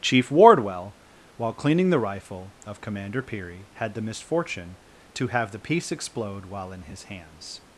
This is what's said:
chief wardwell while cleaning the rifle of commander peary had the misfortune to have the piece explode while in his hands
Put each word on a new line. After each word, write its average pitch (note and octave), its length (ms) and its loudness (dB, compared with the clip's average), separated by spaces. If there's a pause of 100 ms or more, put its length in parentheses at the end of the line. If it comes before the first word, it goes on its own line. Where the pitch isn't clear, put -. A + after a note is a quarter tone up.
chief B2+ 300 2
wardwell A2+ 640 8 (400)
while A2+ 160 -4
cleaning F3 380 2
the D#3 80 4
rifle G2 540 -6 (120)
of G#2 160 -14
commander G#2 400 -6
peary F#2+ 520 -12
had A2 200 -6
the A2+ 80 -8
misfortune G#2+ 760 -6 (360)
to C3 140 -4
have A#2 240 -2
the G#2 80 -12
piece E3 320 -4
explode G2+ 540 -8
while F#2+ 260 -10
in F#2 120 -14
his F#2 200 -16
hands E2 580 -18 (160)